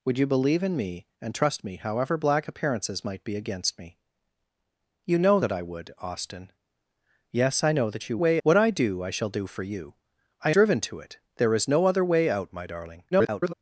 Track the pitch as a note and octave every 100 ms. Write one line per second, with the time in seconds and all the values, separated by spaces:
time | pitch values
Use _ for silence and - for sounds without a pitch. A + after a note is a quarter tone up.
0 | - B2 C#3 C3+ C#3 E3+ F#3+ E3 G2 F2
1 | _ _ A2+ - D3 - G#2 F#2 A2 A2
2 | C3 E3 D3 D3+ - - D3+ A2+ - G2
3 | G#2+ G2 - G#2 A2 F#2+ - - E2+ _
4 | _ _ _ _ _ _ _ _ _ _
5 | - E3+ F#3 G3+ A#2 F#2 F2 E2+ E2 -
6 | F#2 F2 - F#2 F#2 _ _ _ _ _
7 | _ _ _ A#2+ C3 - D#3 D#3 A2 G#2+
8 | - A2+ E3 E3 D3+ F#3 A3+ F#3+ A2+ F2+
9 | F2+ - G#2+ G2+ F#2+ - F#2+ G#2 D2 _
10 | _ _ _ _ D#3 E3+ G#3+ C#3 - E2
11 | D2+ - _ - A#2 A2 C3 D3 F#3 F#3
12 | F3+ E3 E3 G2+ F#2 F2+ F2 E2+ E2 E2+
13 | _ F#3+ G3+ G#2 F3 E3+